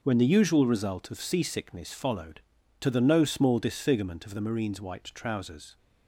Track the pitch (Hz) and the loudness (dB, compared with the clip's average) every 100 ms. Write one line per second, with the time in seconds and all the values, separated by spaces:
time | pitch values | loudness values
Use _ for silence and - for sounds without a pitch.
0 | 139 120 123 202 180 156 123 113 101 92 | 2 4 6 6 6 4 4 2 -2 -6
1 | - - - 185 156 107 - 90 - - | -10 -12 -4 -2 -2 -6 -8 -14 -14 -6
2 | 135 104 80 - _ _ _ _ 143 123 | -6 -6 -8 -20 _ _ _ _ -2 2
3 | 127 160 147 - 135 120 120 - - 120 | 4 4 2 2 2 2 -2 -4 -2 0
4 | 95 82 101 101 107 113 107 98 95 92 | -2 -8 -12 -8 -4 -2 -4 -6 -10 -12
5 | - - 120 107 90 78 - _ _ _ | -16 -10 -6 -6 -8 -16 -20 _ _ _